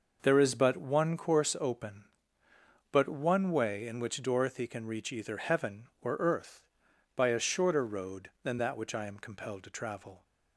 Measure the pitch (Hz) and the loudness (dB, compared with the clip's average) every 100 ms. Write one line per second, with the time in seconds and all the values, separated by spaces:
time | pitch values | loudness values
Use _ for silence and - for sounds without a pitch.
0 | _ _ 135 139 139 120 131 127 131 147 | _ _ 4 6 6 4 2 2 0 0
1 | 160 170 - 156 147 - 139 120 107 104 | 2 -2 2 2 2 -2 -2 -2 -8 -14
2 | 101 _ _ _ _ _ _ _ _ 143 | -20 _ _ _ _ _ _ _ _ 4
3 | 135 147 156 190 190 160 113 101 117 117 | 4 0 2 2 4 2 2 0 -6 -6
4 | 117 - 131 123 131 - 120 120 110 110 | -4 -4 0 2 0 -2 -6 -6 -6 -6
5 | - 117 104 104 - 165 113 101 117 _ | -6 -8 -8 -8 -2 -2 -2 -10 -20 _
6 | 123 143 170 139 - - _ _ _ _ | -6 -2 0 -2 -6 -20 _ _ _ _
7 | _ - 127 117 - - 180 156 117 101 | _ 0 2 2 0 2 2 2 -2 -4
8 | 92 95 98 _ 135 120 120 123 110 113 | -6 -10 -14 _ -6 -2 -2 -4 -6 -6
9 | 104 101 - 101 113 98 95 - 113 101 | -8 -10 -14 -12 -10 -10 -12 -10 -8 -8
10 | 98 92 _ _ _ | -14 -20 _ _ _